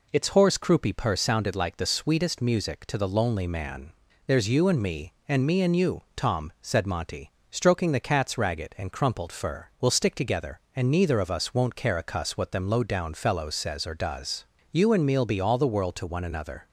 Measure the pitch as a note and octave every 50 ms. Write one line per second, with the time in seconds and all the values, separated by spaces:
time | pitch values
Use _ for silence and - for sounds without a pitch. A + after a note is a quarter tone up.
0 | _ _ - C#3+ - - - G3 G3 F#3+ - - - - F3 D3+ - G#2 F#2+ -
1 | - A#2+ F#2+ - - - A#2 A2 G#2 G2 F2+ F#2+ F2 E2+ - - F#2 - - -
2 | - D3+ D#3+ D#3+ F3 E3 - - A#2+ A#2+ A#2 G#2+ - - D2+ _ - - - G#2+
3 | G2+ F#2 F#2+ G#2+ A2+ A#2+ A2+ G2 F2+ F2 E2+ E2 D#2 C#2 C2+ C#2 C2+ D#2+ - _
4 | _ _ _ _ _ - C3+ C3 G2 G#2 B2 D3 F3 G3 F3+ B2+ G2+ F#2 E2 D2
5 | D2+ - _ _ _ - C#3+ C3+ B2+ D3 F3 F#3+ F#3 F3 E3+ F3 F#3 D#3+ F#2 D2
6 | - _ _ - - A#2+ F#2+ D#2+ D2+ D#2 - _ - - - A2+ F#2+ G2 F#2 E2+
7 | E2 - - C#2+ C3+ - _ _ _ _ - - - F3+ F3+ - F#3 E3+ C#3+ A#2+
8 | - - D3+ C#3 B2+ - - - G#2+ F#2 E2 D#2 D#2+ - - - G2 F#2 - -
9 | D3 C3 G#2+ - F2 - - - - E2+ C#2 - - - _ _ - B2+ - -
10 | - F#3+ - - C#3+ G#2+ G#2 F2 - C#2 - - _ _ _ C3 B2+ B2+ C#3+ F3+
11 | G3 D#3 C3 G#2+ F#2+ - F2+ D#2+ - - - A#2+ B2+ A#2+ - - - A#2+ F#2 E2
12 | - - - D#2+ D#2 - - - F#2 - - G2 F#2 G2 A2 A#2+ B2 G2+ G#2+ F#2
13 | E2+ D#2+ D#2 - - A#2 G2 E2+ D#2 D2+ - - - - D2 C#2+ - F2 D#2+ -
14 | F#2 E2 D2+ C#2 - - - - - _ _ _ _ _ - D#3+ G3+ A3+ A3+ F#3+
15 | D3+ C#3 C3+ C3+ B2+ G#2+ A2 F#2+ F#2 G#2 A#2+ B2+ D3 C3 G#2 G#2 F#2+ F2+ - -
16 | - D#2+ E2 F2 F2+ E2+ D#2+ D#2+ D#2 E2 C2+ - - _